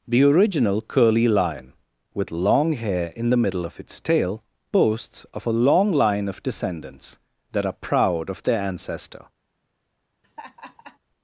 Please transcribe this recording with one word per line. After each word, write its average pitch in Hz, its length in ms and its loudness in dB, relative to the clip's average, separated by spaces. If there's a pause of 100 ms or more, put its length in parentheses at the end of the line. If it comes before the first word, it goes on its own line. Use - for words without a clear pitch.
The 123 160 4
original 143 580 4
curly 117 460 4
lion, 80 460 0 (420)
with 98 160 -4
long 113 420 2
hair 92 420 -2
in 117 140 -2
the 123 80 2
middle 95 280 0
of 85 140 -10
its - 200 -10
tail, 110 440 -2 (280)
boasts - 600 0
of - 140 -10
a 113 100 0
long 151 360 2
line 104 360 2
of 95 140 -8
descendants 78 800 -8 (320)
that 101 160 -2
are 92 60 -4
proud 92 560 0
of 95 120 -8
their 117 180 0
ancestor. 92 680 -6 (2000)